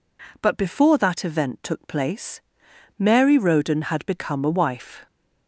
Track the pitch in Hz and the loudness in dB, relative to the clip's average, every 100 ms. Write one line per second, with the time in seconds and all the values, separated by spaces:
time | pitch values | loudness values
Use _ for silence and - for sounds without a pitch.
0 | _ _ - - 202 185 190 - 302 302 | _ _ -20 -4 -4 -2 -6 2 4 4
1 | 190 170 180 156 135 - - 170 - 151 | 2 -2 -4 -2 -2 -4 -8 -8 -6 -4
2 | 135 208 - - _ _ _ - _ _ | -4 -6 -14 -18 _ _ _ -20 _ _
3 | 196 233 269 294 185 156 147 151 151 151 | 2 4 4 4 4 2 2 -2 -2 -6
4 | - 180 - 139 143 175 147 123 - - | -4 -8 -4 -2 -2 0 -2 -4 -14 -20
5 | - _ _ _ | -20 _ _ _